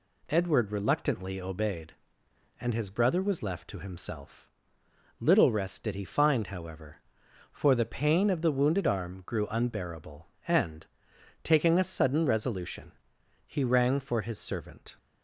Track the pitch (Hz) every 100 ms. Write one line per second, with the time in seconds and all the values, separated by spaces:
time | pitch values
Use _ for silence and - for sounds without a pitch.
0 | _ _ - 156 175 143 104 104 104 151
1 | - 104 95 95 92 95 107 87 78 -
2 | _ _ _ _ _ _ 120 113 101 110
3 | 120 175 196 185 101 87 - 87 87 87
4 | - 78 71 - _ _ _ _ _ _
5 | _ _ 120 202 147 107 98 - 110 92
6 | 95 - 151 131 101 95 82 78 76 -
7 | _ _ _ - - - 143 123 113 -
8 | 147 165 208 170 165 135 143 175 156 98
9 | 90 92 - 113 104 113 120 107 87 82
10 | 78 73 - _ - 170 87 78 - _
11 | _ _ - _ - 160 165 170 185 -
12 | 139 147 156 110 127 95 87 - 76 _
13 | _ _ _ _ _ - 127 127 123 135
14 | - 117 104 110 - 92 80 - - -
15 | _ _